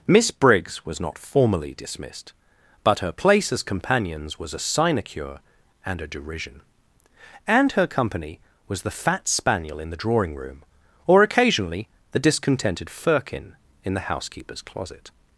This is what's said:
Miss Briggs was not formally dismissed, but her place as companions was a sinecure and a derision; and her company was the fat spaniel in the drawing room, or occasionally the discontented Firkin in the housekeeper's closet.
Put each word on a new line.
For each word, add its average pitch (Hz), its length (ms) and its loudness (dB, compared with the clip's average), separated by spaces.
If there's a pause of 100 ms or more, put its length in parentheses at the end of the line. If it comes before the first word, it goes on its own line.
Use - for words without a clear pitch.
Miss 214 240 6
Briggs - 540 2
was 80 140 -8
not 80 180 -6
formally 92 560 0
dismissed, - 600 -14 (500)
but 104 160 2
her 92 120 -4
place 202 420 2
as 117 100 -6
companions 85 760 -4
was 80 140 -10
a 78 60 -10
sinecure 101 800 -2 (460)
and 90 160 -6
a 78 60 -10
derision; 73 540 -12 (840)
and 262 280 4
her 185 120 4
company 90 540 -4 (280)
was 98 160 -6
the 107 80 -4
fat - 360 0
spaniel 80 520 -2
in 80 100 -8
the 82 80 -8
drawing 107 380 0
room, 67 280 -12 (420)
or 185 160 8
occasionally 113 640 2 (240)
the 143 80 0
discontented 131 720 0
Firkin - 680 -2 (280)
in 95 100 -2
the 98 80 -2
housekeeper's - 600 -8
closet. - 500 -12 (260)